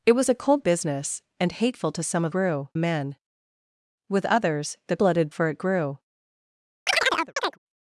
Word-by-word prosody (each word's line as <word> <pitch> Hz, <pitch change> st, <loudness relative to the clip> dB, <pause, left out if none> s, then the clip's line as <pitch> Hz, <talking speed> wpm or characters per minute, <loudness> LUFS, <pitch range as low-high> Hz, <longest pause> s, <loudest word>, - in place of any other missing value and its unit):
It 230 Hz, -, +8 dB
was 265 Hz, +2 st, +2 dB
a 255 Hz, -, +4 dB
cold 280 Hz, +3 st, +2 dB
business, 160 Hz, -5 st, -1 dB, 0.2 s
and 180 Hz, -1 st, +2 dB
hateful 225 Hz, -3 st, -1 dB
to 165 Hz, -, -5 dB
some 170 Hz, +1 st, 0 dB
of 160 Hz, -, -1 dB
grew 160 Hz, -5 st, -1 dB
men. 155 Hz, -4 st, -1 dB, 0.9 s
With 195 Hz, 0 st, +1 dB
others, 165 Hz, -9 st, +1 dB
the 175 Hz, -, 0 dB
blooded 170 Hz, -6 st, +3 dB
for 165 Hz, +1 st, 0 dB
it 150 Hz, -, -7 dB
grew. 175 Hz, -7 st, -1 dB
170 Hz, 145 wpm, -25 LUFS, 155-195 Hz, 0.9 s, It